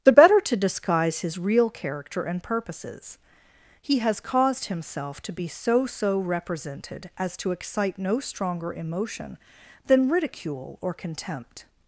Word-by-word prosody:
The 265 - +11
better 335 +10 +11
to 275 -10 0
disguise 165 -5 +1
his 170 0 -4
real 225 +6 +3
character 145 - -6
and 175 +1 -4
purposes, 230 +4 -7 0.6
he 280 -2 +2
has 220 -3 0
caused 260 0 +2
himself 150 -6 -7
to - - -7
be 175 -1 -6
so 235 - +1
so 200 -5 -1
represented 175 -2 -6
as 185 -1 -4
to 190 - -2
excite 190 +2 -3
no 200 +7 0
stronger 175 -8 -4
emotion 170 +8 -6 0.5
than 260 -1 +6
ridicule 170 - -3
or 180 -1 -3
contempt. 155 -7 -9
185 Hz, 140 wpm, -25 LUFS, 165-235 Hz, 0.6 s, The